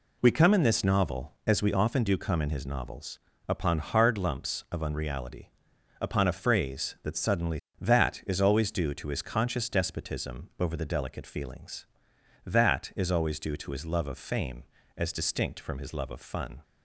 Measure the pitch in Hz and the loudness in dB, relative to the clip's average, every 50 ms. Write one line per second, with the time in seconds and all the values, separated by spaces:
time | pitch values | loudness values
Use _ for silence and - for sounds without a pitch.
0 | _ _ _ _ - 123 120 - 160 185 214 190 156 117 107 - - 95 98 98 | _ _ _ _ 4 6 8 8 6 8 8 6 6 4 2 4 2 4 4 4
1 | 95 - 69 64 67 - _ _ _ - 107 - 104 104 - 95 104 113 - 135 | 2 2 0 -6 -6 -8 _ _ _ 2 2 4 4 2 4 4 2 2 2 0
2 | 113 98 98 87 - - 90 82 76 73 78 67 69 69 69 65 62 58 58 64 | 2 2 2 0 2 0 0 2 2 0 -2 -2 -4 -4 -6 -6 -6 -8 -10 -12
3 | - - - _ _ _ _ _ _ - 95 - - 90 85 80 78 - - 113 | -12 -14 -14 _ _ _ _ _ _ -6 -4 0 2 2 2 2 0 0 2 4
4 | 113 120 113 104 92 87 65 69 - - - - - _ - 80 80 76 76 76 | 4 4 2 2 -2 -2 -2 -4 -6 -8 -8 -8 -8 _ -6 -4 -2 -2 -2 -2
5 | 78 76 71 67 62 60 57 57 - _ _ _ _ _ _ _ _ _ _ _ | -2 -2 -4 -4 -6 -8 -12 -14 -16 _ _ _ _ _ _ _ _ _ _ _
6 | - - - 107 98 92 - - - 123 117 98 76 65 67 67 - - - _ | -6 -2 0 2 2 2 0 0 0 2 2 2 2 -2 -4 -8 -8 -10 -10 _
7 | - 76 - - - 117 101 85 85 85 80 73 _ _ _ _ - 98 120 120 | -6 -6 -4 -2 0 0 0 2 0 -2 -2 -4 _ _ _ _ 2 4 6 6
8 | 85 64 - - - - 92 92 98 101 104 110 110 - - 101 85 73 71 - | 6 2 0 -6 -4 -4 0 4 4 6 6 4 2 0 0 0 0 0 -2 -4
9 | - 76 71 - - - - 107 117 117 - 123 - - - 95 90 - - - | -6 -6 -6 -6 -6 -4 -2 -2 -2 0 -2 -4 -4 0 0 0 0 0 -6 -8
10 | - - 76 - - 67 60 64 78 - _ - 92 82 82 76 80 73 82 76 | -6 -6 -8 -6 -6 -8 -8 -10 -12 -14 _ -2 -2 -2 0 -4 -2 -2 -2 -2
11 | 67 65 - 90 76 - - 76 69 64 65 64 80 - - - - _ _ _ | -2 -4 -8 -10 -14 -8 -8 -8 -6 -6 -8 -12 -14 -14 -14 -16 -16 _ _ _
12 | _ _ _ _ _ _ _ _ _ 92 90 117 117 95 67 67 - - - 104 | _ _ _ _ _ _ _ _ _ 0 2 4 4 4 2 0 -4 -10 -4 -4
13 | 95 85 90 85 80 78 78 - - 78 73 71 - - 69 67 80 82 82 85 | -2 0 2 2 2 0 -2 -4 -4 -4 -4 -4 -6 -8 -8 -6 -4 -2 -2 -2
14 | 76 71 64 - - - - 117 80 65 60 58 62 _ _ _ _ _ _ - | -2 -4 -8 -10 -8 -6 -4 -4 -4 -4 -8 -12 -14 _ _ _ _ _ _ -4
15 | 85 80 - - 78 - - - 107 71 - - - - 73 69 73 65 - 73 | -4 -4 -4 -4 -6 -4 -2 -2 -2 -2 -4 -8 -8 -8 -6 -6 -8 -6 -6 -6
16 | 67 67 65 62 - - - 87 69 - 58 73 - _ _ _ | -6 -6 -8 -12 -12 -8 -6 -6 -6 -6 -10 -16 -18 _ _ _